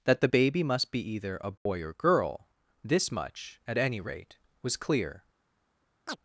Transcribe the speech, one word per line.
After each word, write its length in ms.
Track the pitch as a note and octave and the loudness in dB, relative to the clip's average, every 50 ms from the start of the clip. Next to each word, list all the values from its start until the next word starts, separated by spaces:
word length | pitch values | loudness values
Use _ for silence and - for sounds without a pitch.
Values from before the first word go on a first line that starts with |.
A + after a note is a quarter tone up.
| _ | _
That 160 | - B2+ - | 2 4 4
the 60 | - | 4
baby 380 | B2+ C#3 B2+ C3 C#3 C#3+ F3 E3 | 4 6 6 6 4 4 2 0
must 280 | C#3 B2+ C3 - _ | 0 0 -2 -2 _
be 200 | - A#2+ F2+ G#2+ | -4 -6 -4 -4
either 280 | A2 G#2+ G2+ G2 F#2+ - | -6 -6 -4 -6 -6 -6
a 100 | - G2+ | -6 -8
boy 320 | G2 _ _ G2+ F#2 F2 D#2+ | -8 _ _ -4 -2 -2 -4
or 100 | D#2 D#2+ | -8 -8
girl, 540 | - - E3 F#3 C#3 F#2 D2 B1 - - _ _ _ _ _ _ _ - | 0 4 4 4 4 2 0 -4 -8 -16 _ _ _ _ _ _ _ -2
this 280 | A2 D#3 F#3 - - | 0 0 0 0 0
much, 480 | - F#2+ C#2+ C2 _ - - - - _ _ | -2 -4 -4 -6 _ -14 -16 -16 -16 _ _
at 100 | - A2+ | -4 0
any 220 | A#2 C3 C3 A#2+ G2+ | 0 0 0 -2 -4
rate, 380 | F2 - C#2 F2+ D#2 _ - _ _ _ _ _ - | -6 -8 -10 -10 -12 _ -20 _ _ _ _ _ -4
was 140 | B2 - | -4 -4
clear. 460 | - - - D#3 B2 F#2+ D2 - - _ _ _ _ _ _ _ _ _ _ _ _ _ _ _ _ _ - C#4 _ | -4 -2 0 0 0 0 -2 -6 -12 _ _ _ _ _ _ _ _ _ _ _ _ _ _ _ _ _ -14 -12 _